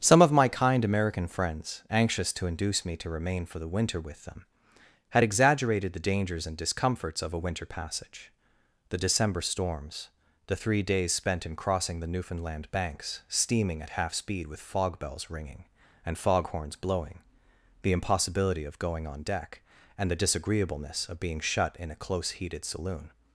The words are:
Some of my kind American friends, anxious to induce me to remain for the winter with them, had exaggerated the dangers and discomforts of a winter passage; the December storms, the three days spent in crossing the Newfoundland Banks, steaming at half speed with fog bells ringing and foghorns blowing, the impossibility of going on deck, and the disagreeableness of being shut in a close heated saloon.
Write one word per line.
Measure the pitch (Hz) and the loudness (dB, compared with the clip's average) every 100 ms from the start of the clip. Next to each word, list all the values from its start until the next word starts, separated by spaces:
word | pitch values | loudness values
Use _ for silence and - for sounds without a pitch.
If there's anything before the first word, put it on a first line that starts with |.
Some | - 165 | 10 10
of | 170 | 10
my | 147 127 | 8 6
kind | - 127 131 | 4 4 4
American | 104 104 107 98 87 | 4 4 2 0 -4
friends, | - 87 80 - - _ | 0 -2 -2 -8 -14 _
anxious | 110 113 - 90 | 2 4 2 -2
to | - 90 | -2 -2
induce | 82 101 98 | 0 0 0
me | 90 80 | -2 -6
to | 87 | -6
remain | 80 85 92 | -4 -2 -2
for | 85 82 | -4 -6
the | 80 | -4
winter | 95 113 90 | 0 0 -2
with | 78 71 | -6 -12
them, | - - - _ _ - - _ _ | -14 -16 -18 _ _ -20 -20 _ _
had | 117 | 4
exaggerated | 117 101 131 147 120 107 95 | 4 6 6 6 2 2 0
the | 85 | -2
dangers | 98 98 92 82 80 | 0 0 0 -2 -6
and | 78 | -4
discomforts | 82 - 131 120 82 - | -4 0 0 0 -4 -6
of | 82 | -4
a | 85 | -2
winter | 87 85 | -4 -4
passage; | - - 80 - - - - _ _ _ _ _ _ | -8 -8 -8 -8 -10 -20 -20 _ _ _ _ _ _
the | 90 | -2
December | 92 - 110 87 | 0 2 2 0
storms, | - - 90 78 73 - - _ _ _ - | -4 -2 -2 -4 -10 -14 -16 _ _ _ -6
the | |
three | 95 113 104 | -4 0 0
days | 98 95 87 | 2 2 2
spent | - - 90 | 0 0 -2
in | 82 80 | -4 -4
crossing | - 92 - 85 | 0 0 0 -4
the | 82 | -4
Newfoundland | 92 90 85 85 78 78 | -4 -4 -6 -6 -8 -4
Banks, | 98 87 71 - - _ | -4 -4 -6 -12 -12 _
steaming | - - 117 98 80 | -2 2 2 2 -2
at | 80 - | -6 -4
half | 85 | -4
speed | - - 98 76 | -4 -6 -6 -6
with | 76 | -12
fog | - 98 92 80 | -6 0 0 -2
bells | 73 76 - | -8 -8 -10
ringing | 80 73 71 - _ - _ - | -8 -10 -14 -20 _ -20 _ -8
and | 82 | 0
foghorns | 104 92 82 85 73 - | 4 4 2 -6 -8 -6
blowing, | 92 92 76 - _ _ _ _ _ _ | -2 -2 -2 -14 _ _ _ _ _ _
the | 98 | 2
impossibility | 90 - 95 - 90 95 85 73 | 2 2 2 2 2 2 0 -6
of | - | -6
going | 87 82 78 | -4 -4 -6
on | 71 | -6
deck, | 76 95 73 - _ - - - | -4 -6 -6 -18 _ -20 -20 -4
and | 95 | 0
the | 85 | 2
disagreeableness | 95 - 98 107 92 73 76 - - | 2 2 0 0 0 -4 -8 -8 -8
of | 87 | -6
being | 90 78 | -6 -4
shut | - - 82 - | -2 0 0 -2
in | 85 | -10
a | 76 | -10
close | - 92 - | -4 -4 -4
heated | - 90 76 - | -6 -8 -6 -8
saloon. | - 87 85 76 _ _ | -6 -6 -8 -12 _ _